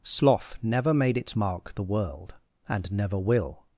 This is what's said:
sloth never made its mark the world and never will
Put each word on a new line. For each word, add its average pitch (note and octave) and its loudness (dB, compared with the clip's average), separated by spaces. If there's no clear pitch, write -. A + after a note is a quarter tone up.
sloth - 2
never B2 2
made C3 2
its - -4
mark G2 -2
the G#2 -6
world F#2 -4
and F#2+ -4
never G2+ -2
will F#2+ 0